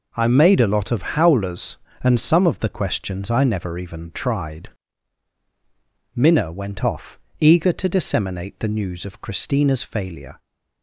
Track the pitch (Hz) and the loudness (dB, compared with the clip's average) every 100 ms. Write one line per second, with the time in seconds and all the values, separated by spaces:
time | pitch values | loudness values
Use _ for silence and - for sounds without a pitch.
0 | _ - 117 127 165 185 107 104 101 113 | _ -2 2 6 6 6 4 2 0 -4
1 | - - 170 131 92 87 - - _ - | -4 2 4 4 0 -6 -8 -10 _ -2
2 | 127 123 - 170 190 104 104 - 98 - | 2 2 2 2 2 0 -4 -4 -4 -4
3 | - 95 95 120 139 95 90 87 90 82 | -4 -6 -2 0 0 0 -4 -8 -8 -10
4 | 82 - 127 107 78 78 87 _ _ _ | -6 -4 -4 -4 -6 -10 -16 _ _ _
5 | _ _ _ _ _ _ _ _ _ _ | _ _ _ _ _ _ _ _ _ _
6 | _ 120 143 156 82 87 101 101 110 78 | _ 2 4 4 0 -6 -8 -2 -2 -4
7 | - - _ _ 156 170 185 170 185 185 | -12 -20 _ _ 4 6 2 -2 -2 0
8 | - 127 95 90 92 _ 110 107 98 87 | 0 0 -2 -6 -8 _ -4 -2 -4 -6
9 | 101 - - 107 - 143 143 135 - 110 | -10 -10 -8 -6 -2 2 2 0 -2 -6
10 | 95 80 67 - _ _ _ _ | -6 -10 -14 -16 _ _ _ _